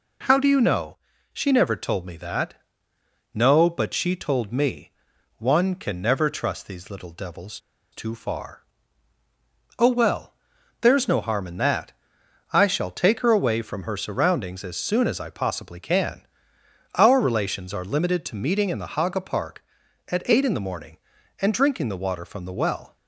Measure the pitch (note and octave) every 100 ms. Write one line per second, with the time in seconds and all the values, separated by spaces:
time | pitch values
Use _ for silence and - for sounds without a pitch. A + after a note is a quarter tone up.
0 | _ _ - C4+ C#4 C#4 G#3+ G2+ D#2 -
1 | _ _ _ - C#4+ C4 C3 A2 - G2+
2 | F2 E2 E2+ A2+ E3 - _ _ _ _
3 | _ _ _ G#2+ B2 D3+ E3+ D#3+ G#2+ -
4 | F3+ F#3 - C3 G2+ B2 D3 D2+ E2 _
5 | _ _ _ _ A2+ D#3 F#3+ F#3 - F2+
6 | G#2 C3 D3+ D3 G#2+ E2+ - F2+ F2+ F#2+
7 | F2 D#2+ F#2 F2 G2 - _ _ _ -
8 | A2 A2+ - D#2 - - _ _ _ _
9 | _ _ _ _ _ _ _ - A#3+ A#3+
10 | A3 F#2+ - _ _ _ _ _ A#3 C4+
11 | - C3 A2 G#2 F#2 F2 C3+ G2+ - _
12 | _ _ _ _ _ E3 G3 - F#2 -
13 | F#3 A#3 A#3+ A3 C3 A2+ A2+ G2+ F2+ G2+
14 | - G#2 E3 E3 F#2+ F#2 F#2 E2+ - A3
15 | G3 F#2+ E2 - B2 - - F2 - F#3
16 | A2+ C#2+ _ _ _ _ _ _ _ -
17 | A3 C4 D3+ A2+ G2+ - F#2 G2 F#2 C#3+
18 | E3+ F3+ - G#2 B2 G3+ G3+ B2 F2 -
19 | E3+ F#3 - A2 E2 - _ _ _ _
20 | - F3+ - B3+ C4+ C3 G2 F2 D2+ D#2+
21 | _ _ _ _ G#3+ - C#4+ C4+ B2 F#2+
22 | F#2+ F2+ F2 G2 F2+ F#2+ E3 G2+ - _